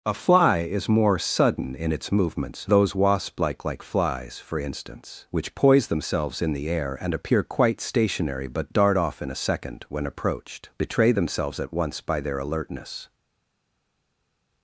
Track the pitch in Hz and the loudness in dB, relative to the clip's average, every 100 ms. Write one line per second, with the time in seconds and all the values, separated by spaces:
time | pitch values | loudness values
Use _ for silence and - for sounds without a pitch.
0 | - 104 - 180 160 87 85 98 - 110 | -4 -2 4 6 6 2 0 -4 2 4
1 | 107 92 - - 131 82 65 65 80 78 | 4 2 -2 2 2 2 -6 -4 -2 -2
2 | - 104 87 78 64 - - 101 101 95 | 0 2 2 0 -6 -8 2 4 4 2
3 | 98 98 - - 78 71 80 69 - 104 | 2 2 -2 -2 -2 -2 -6 -6 -4 0
4 | 82 65 62 - - 80 71 67 - 58 | 0 -2 -8 -14 -6 -4 -4 -8 -12 -14
5 | - - - 85 - - 135 139 - 78 | -16 -20 -4 -4 -4 2 6 6 4 -2
6 | - 85 76 - 82 71 73 85 69 67 | 0 -2 -2 -2 -2 -2 -2 -2 -2 -4
7 | 90 80 - 113 - - 120 107 - 120 | -4 -4 2 2 2 0 0 0 -2 0
8 | 110 - 78 67 67 69 78 107 101 92 | 0 0 -2 -2 -4 -4 -2 2 4 4
9 | 80 - 71 67 - 85 65 58 - 71 | 0 -2 -8 -4 -2 -2 -4 -12 -8 -4
10 | 71 - 101 67 - - - _ - - | -4 -2 -2 -2 -8 -18 -20 _ -2 4
11 | 113 107 82 - 73 73 69 82 80 - | 4 4 0 -2 -4 -4 -4 -2 -2 -4
12 | - 78 71 69 71 80 76 67 - - | -4 -2 -2 -4 -2 -4 -4 -10 -10 -16
13 | - _ _ _ _ _ _ _ _ _ | -16 _ _ _ _ _ _ _ _ _
14 | _ _ _ _ _ _ | _ _ _ _ _ _